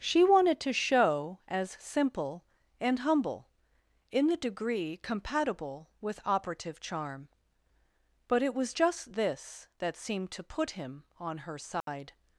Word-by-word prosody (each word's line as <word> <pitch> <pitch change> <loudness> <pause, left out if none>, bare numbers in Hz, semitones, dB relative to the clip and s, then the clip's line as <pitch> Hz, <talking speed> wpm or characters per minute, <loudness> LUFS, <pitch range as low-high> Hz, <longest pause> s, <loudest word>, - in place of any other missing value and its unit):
She 340 +1 +7
wanted 365 -5 +8
to 265 - 0
show 180 - +4
as 190 0 -3
simple 175 - -1 0.4
and 250 +2 +2
humble, 290 +1 +1 0.6
in 265 +3 +3
the 340 +2 +4
degree 215 - -3
compatible 195 - -3
with 210 -3 -6
operative 175 -5 -2
charm; 145 -4 -7 1.0
but 245 -1 +4
it 270 -2 +1
was 255 -2 -1
just 330 - +1
this 215 -2 -3
that 170 -2 -3
seemed 190 -4 -5
to 185 - -8
put 315 - -3
him 140 -4 -11
on 160 -2 -8
her 155 -2 -8
side. 145 -2 -7
195 Hz, 135 wpm, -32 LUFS, 160-260 Hz, 1.0 s, wanted